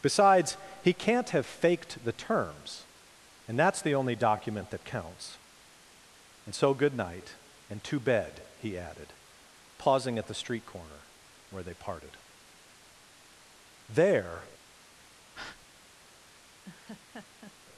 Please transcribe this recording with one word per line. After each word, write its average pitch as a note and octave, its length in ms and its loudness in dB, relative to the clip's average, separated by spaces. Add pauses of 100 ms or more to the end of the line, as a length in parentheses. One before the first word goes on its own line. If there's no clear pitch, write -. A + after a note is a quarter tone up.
Besides, F#3+ 560 6 (260)
he F3+ 100 6
can't A#3+ 360 0
have C#3+ 160 0
faked - 580 0
the A#2 100 -2
terms, - 720 -4 (640)
and A#2 120 -2
that's F#3+ 220 4
the D3 120 2
only C3 220 0
document G#2+ 540 0
that - 160 -10
counts. - 540 -10 (1080)
And G#2 80 -12
so C#3 180 4
good C3+ 220 2
night F#2 420 -8 (320)
and G#2 160 -10
to D3 140 -4
bed," A2 480 -2 (100)
he G2 220 -8
added, D2+ 360 -14 (640)
pausing C3 400 2
at G#2+ 100 -4
the G#2+ 80 -10
street - 300 -6
corner, D#2+ 440 -18 (440)
where F#2+ 100 -10
they F2 120 -10
parted. D2 420 -12 (1700)
There A2 600 2 (3250)